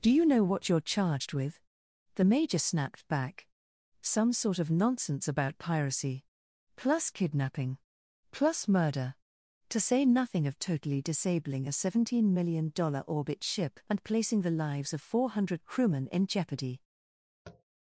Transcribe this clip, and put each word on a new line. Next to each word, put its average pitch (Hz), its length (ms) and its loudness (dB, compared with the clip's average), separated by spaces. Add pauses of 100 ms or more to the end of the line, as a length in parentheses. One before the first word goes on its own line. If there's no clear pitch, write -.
"Do 226 80 4
you 302 160 4
know 262 180 6
what 190 240 0
you're 165 140 4
charged 165 500 -2
with?" 139 300 -4 (540)
the 190 100 4
Major 220 360 4
snapped - 500 -2
back. 143 400 -4 (520)
"Some 226 300 0
sort 208 260 -2
of 160 140 -2
nonsense 175 560 0
about 139 320 -2
piracy..." 139 640 -2 (540)
"Plus 311 340 0
kidnapping. 139 680 -2 (520)
Plus - 380 0
murder. 143 480 2 (540)
To 220 100 -2
say 262 240 2
nothing 240 420 2
of 139 100 -4
totally 143 440 -2
disabling 147 680 -2
a 143 60 -6
seventeen 220 600 2
million 165 420 0
dollar 151 260 0
orbit 151 420 -4
ship - 460 -6
and 208 160 -2
placing 220 380 0
the 170 120 0
lives 143 380 -2
of 147 80 -6
four 240 300 -2
hundred 196 340 -2
crewmen 156 480 0
in 190 140 2
jeopardy." 135 540 -4 (1000)